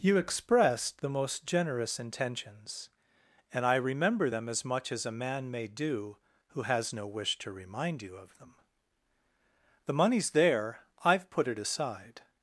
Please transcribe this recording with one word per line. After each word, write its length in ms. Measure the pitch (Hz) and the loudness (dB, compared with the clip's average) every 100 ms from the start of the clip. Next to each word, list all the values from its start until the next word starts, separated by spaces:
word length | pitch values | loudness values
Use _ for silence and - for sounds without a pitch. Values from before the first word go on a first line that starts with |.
"You 140 | 185 196 | 4 4
expressed 840 | 175 - - 240 180 117 - - | 2 -6 4 6 6 4 -6 -6
the 100 | 139 | -4
most 340 | 139 135 - | -2 -2 -4
generous 540 | - 175 170 123 113 - | -2 0 0 -2 -2 -4
intentions; 880 | 117 - 127 123 110 107 107 - - _ _ _ _ _ _ | -8 -4 -4 -4 -12 -18 -16 -14 -16 _ _ _ _ _ _
and 100 | 127 | 0
I 120 | 123 | 4
remember 560 | 131 127 135 180 233 147 | 4 2 2 2 2 0
them 180 | 117 113 | 0 -4
as 160 | 113 | -6
much 300 | 131 127 - | -2 -4 -4
as 120 | 120 | -6
a 60 | 120 | -4
man 400 | 113 127 135 131 | -4 -4 -4 -6
may 160 | 120 110 | -6 -8
do 480 | 110 151 120 104 104 _ _ _ | -6 -4 -2 -6 -14 _ _ _
who 80 | 143 | -8
has 320 | 117 120 110 | 0 0 0
no 120 | 113 | -6
wish 320 | 101 107 101 - | -8 -6 -4 -6
to 120 | - | -8
remind 500 | 95 92 110 165 151 | -12 -12 -6 -6 -6
you 140 | 98 | -10
of 220 | 92 92 _ | -14 -20 _
them." 180 | - _ _ _ _ _ _ _ _ _ _ _ _ _ - | -20 _ _ _ _ _ _ _ _ _ _ _ _ _ -4
"The 60 | |
money's 380 | 143 196 240 - | 4 4 4 4
there 520 | 151 170 117 107 113 _ _ | 6 6 4 -2 -10 _ _
I've 260 | 175 185 180 | 2 2 2
put 200 | - 135 | 0 0
it 100 | 107 | -2
aside." 600 | 104 - 139 98 104 - _ _ | -4 -4 -4 -6 -16 -20 _ _